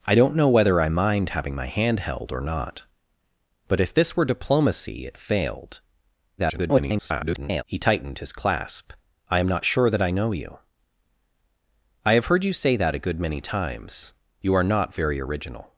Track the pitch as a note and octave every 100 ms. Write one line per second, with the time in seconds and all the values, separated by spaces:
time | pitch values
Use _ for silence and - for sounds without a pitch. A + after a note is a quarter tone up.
0 | - G#2+ C3+ D#3 D3 A#2 G2+ F2 D#2 E2
1 | G2+ G#2 F2+ E2+ C#2 C#2 B1+ - A#2 A2+
2 | - B1 A#1 C2 C#2+ D#2+ A#1+ - _ _
3 | _ _ _ _ _ _ _ F#2+ F#2 -
4 | E3 - C#3 B2 - C#3+ C#3 E2+ - B1+
5 | C2 - - G#2 C#2 B1 - - _ _
6 | _ _ _ - E2+ D2+ E2+ C3 C#2 G#2
7 | - C#2+ D#2+ E2+ C#2 F2 - F2+ - G#2
8 | C#2 C#2 - - G2 E2+ - - _ -
9 | _ _ _ F2+ F#2 F2 - - A#2+ G2+
10 | F#2 F#2 A2+ F2+ - - _ _ _ _
11 | _ _ _ _ _ _ _ _ _ _
12 | G#2+ A#2 - F3+ G3 F#3 C#3 A#2 E2+ D2
13 | F#2 E2 E2 D2 - G#2 D#2+ A#1 - -
14 | - _ _ _ F#2+ F#2+ F#2 G#2+ F#2 -
15 | D#2 C#2+ C2+ D2 D2 A1+ -